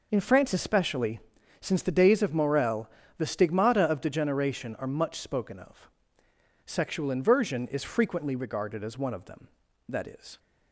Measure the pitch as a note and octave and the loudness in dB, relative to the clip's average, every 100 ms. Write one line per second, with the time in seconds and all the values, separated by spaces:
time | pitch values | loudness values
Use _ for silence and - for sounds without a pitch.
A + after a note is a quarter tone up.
0 | _ G#3 - C4+ C4+ F#3+ - G3+ E3 C3+ | _ -2 4 4 4 -2 0 0 0 -2
1 | A2+ A2+ - _ _ _ - F#3+ - E3 | -2 -4 -14 _ _ _ -2 0 2 6
2 | F#3 G#3+ G3+ D#3 D3 D3 A#2+ A2 G#2+ - | 6 6 2 0 2 2 2 -2 -8 -20
3 | - - D3+ - E3+ F3+ A3 A3+ D#3+ D3 | -20 -6 -6 2 2 4 4 4 2 2
4 | D#3 D#3 D3 C#3 C#3 B2+ A#2 A2 C3 C#3+ | -2 -2 0 0 -2 -4 -10 -8 -6 -2
5 | D#3+ - - C3+ A2 F#2 F#2 - - _ | -2 -4 -6 -6 -6 -14 -18 -20 -20 _
6 | _ _ _ _ _ _ - - D#3 - | _ _ _ _ _ _ -8 -4 -4 -2
7 | C#3+ C3 C3+ C4+ G3 B2 B2 C3+ - - | -2 0 4 4 2 -4 -4 -6 -2 0
8 | A3+ F3 D3 B2+ B2+ G#2+ G#2 A2 G#2+ A#2 | 2 0 -4 -4 -4 -4 -4 -6 -8 -6
9 | C3+ G2 F#2+ - - _ _ _ - G#2+ | -6 -6 -12 -20 -20 _ _ _ -8 -8
10 | - - - - _ _ _ | -8 -14 -20 -20 _ _ _